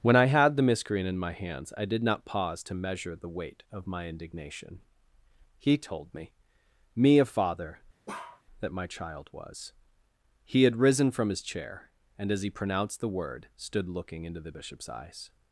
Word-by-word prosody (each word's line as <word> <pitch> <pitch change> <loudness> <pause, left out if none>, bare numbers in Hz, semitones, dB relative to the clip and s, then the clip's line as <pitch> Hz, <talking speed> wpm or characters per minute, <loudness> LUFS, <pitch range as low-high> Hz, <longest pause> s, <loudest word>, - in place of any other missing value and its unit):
"When 120 +1 +7
I 125 0 +10
had 145 +2 +6
the 140 - +4
miscreant 105 -6 +2
in 95 0 -3
my 85 -1 -4
hands 85 -2 -9
I 105 - -2
did 115 +2 -1
not 110 -3 0
pause - - -4
to - - -10
measure 90 -2 -6
the 85 0 -12
weight 90 +1 -10
of 95 -3 -12
my 90 -2 -7
indignation. 80 -2 -12 0.8
He 145 +1 +4
told 150 - -11
me, - - -13 0.6
me 140 +4 +8
a 140 - +7
father, 115 - -3 0.8
that - - -5
my - - -6
child - - -11
was." - - -13 0.7
He 130 - +5
had 120 -3 +5
risen 135 +1 +6
from 115 -4 0
his 100 - -3
chair, - - -10 0.3
and 100 +1 -2
as 100 -1 -1
he 100 - -3
pronounced 100 +1 -3
the 115 - -2
word, 95 -4 -6
stood 100 -4 -4
looking 85 -2 -9
into 85 0 -10
the 80 +1 -12
Bishop's 80 - -13
eyes. - - -12
100 Hz, 180 wpm, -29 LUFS, 90-120 Hz, 0.8 s, I